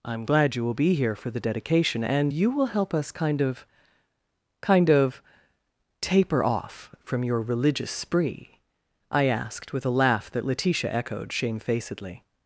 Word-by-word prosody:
I'm 115 -1 -7
glad 145 -1 +3
you 120 - -3
will 120 0 -1
be 165 +9 +3
here 120 -8 0
for 125 - -8
the 120 - -5
dedication, 115 +3 0
and 140 +4 +1
you 180 +11 +1
will 275 0 +1
help 205 -6 -2
us 155 -2 -1
kind 150 -3 -2
of 130 -2 -1 1.0
kind 180 -4 +5
of" 140 -2 +4 0.8
"Taper 185 -8 +3
off - - -4
from 125 -1 -3
your 120 -1 0
religious 125 +5 0
spree?" 170 -7 -3 0.5
I 145 -1 +3
asked 120 -2 -3
with 135 -1 -4
a 125 0 0
laugh 125 -5 +3
that 120 - -3
Letitia 140 +6 0
echoed 120 +1 -5
shamefacedly. 115 -5 -4
135 Hz, 160 wpm, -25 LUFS, 120-155 Hz, 1.0 s, kind